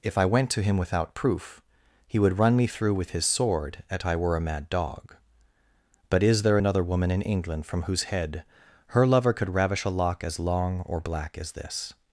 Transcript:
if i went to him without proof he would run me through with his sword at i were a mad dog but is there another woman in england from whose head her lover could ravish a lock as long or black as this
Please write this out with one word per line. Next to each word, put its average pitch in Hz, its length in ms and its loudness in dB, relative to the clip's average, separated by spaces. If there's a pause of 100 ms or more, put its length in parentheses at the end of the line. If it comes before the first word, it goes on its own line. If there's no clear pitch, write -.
if - 140 -2
i 95 80 4
went 120 260 2
to 113 100 -2
him 98 160 2
without 87 360 -2
proof - 480 -2 (460)
he 110 120 -2
would 95 200 4
run 113 160 6
me 123 120 4
through 104 280 0
with 92 160 -4
his 82 140 -4
sword 85 640 -2
at 92 160 -8
i 87 100 0
were 85 200 0
a 80 60 -2
mad 78 280 -6
dog - 460 -6 (920)
but 92 140 4
is 107 200 4
there 107 140 6
another 98 280 2
woman 90 280 0
in 92 100 0
england 85 460 -4
from 85 160 -4
whose 90 220 -4
head 78 400 -6 (480)
her 127 140 6
lover 123 260 4
could 95 180 -4
ravish 95 340 0
a 98 60 0
lock 90 320 -2
as 82 160 -6
long 90 480 0
or 82 140 -4
black 80 360 -6
as - 140 -10
this - 420 -10 (200)